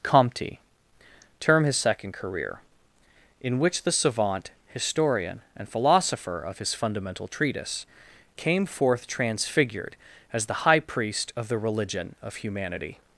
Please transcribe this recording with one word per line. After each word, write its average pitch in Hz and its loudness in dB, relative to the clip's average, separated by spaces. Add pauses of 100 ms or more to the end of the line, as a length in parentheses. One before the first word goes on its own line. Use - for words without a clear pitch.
Comte - 4 (800)
term 160 6
his 139 2
second 104 0
career, 80 -6 (800)
in 127 0
which 170 0
the 175 0
savant, 107 0 (160)
historian, 117 0 (160)
and 101 -10
philosopher 127 2
of 85 -8
his - -4
fundamental 101 -4
treatise, - -4 (520)
came 180 0
forth 127 0
transfigured 113 0 (380)
as 113 -2
the - -6
High 160 6
Priest - -4
of 113 -6
the 117 0
Religion 107 -2
of - -10
Humanity. 90 -6 (180)